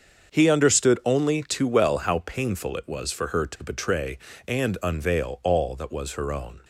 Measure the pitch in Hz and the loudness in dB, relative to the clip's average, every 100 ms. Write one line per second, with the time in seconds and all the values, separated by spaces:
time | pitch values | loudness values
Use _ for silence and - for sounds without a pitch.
0 | _ _ _ - 160 151 143 - 131 120 | _ _ _ 4 4 6 6 6 4 4
1 | 123 135 151 151 143 - 135 117 87 73 | 2 2 2 -2 -4 -2 2 4 4 2
2 | - 85 - - 131 92 65 67 - 73 | 0 -2 -2 -4 -4 -4 -4 -8 -8 -8
3 | 67 - 76 85 73 - 73 67 - 87 | -6 -6 -4 -2 -4 -8 -10 -8 -2 -2
4 | 67 64 - - - 127 127 95 90 78 | -2 -10 -16 -18 -6 -4 -2 -2 -4 -2
5 | 87 85 62 65 90 87 67 64 73 73 | 0 0 -2 -4 0 0 0 -6 -8 -8
6 | 69 - 71 71 60 57 | -8 -6 -6 -6 -8 -14